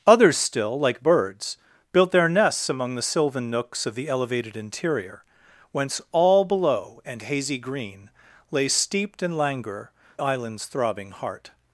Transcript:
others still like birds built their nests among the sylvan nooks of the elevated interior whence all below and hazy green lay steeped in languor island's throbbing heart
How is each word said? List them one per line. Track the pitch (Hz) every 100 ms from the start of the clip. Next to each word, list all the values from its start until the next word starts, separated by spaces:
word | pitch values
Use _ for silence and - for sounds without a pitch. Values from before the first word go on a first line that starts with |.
| -
others | 233 233 -
still | - 127 107 135
like | 139 120
birds | 147 170 98 98 - - _ _ _
built | 180 185
their | 180 165
nests | 180 196 - -
among | 135 127
the | 123
sylvan | - 170 147 131 120
nooks | 117 120 -
of | 127
the | 113 151
elevated | 131 120 123 113 110
interior | 107 - 170 135 92 - _ _ _ _ _
whence | 139 139 - -
all | 160 180 196
below | 190 196 170 113 - -
and | - 120
hazy | 107 143 135 131
green | 120 139 107 98 101 _ _ - _
lay | 147 135
steeped | - - 202 202 -
in | 180 160
languor | 147 135 110 101 113 _ _ -
island's | 143 131 117 107
throbbing | - 143 117 101 98
heart | 92 120 95 - _ _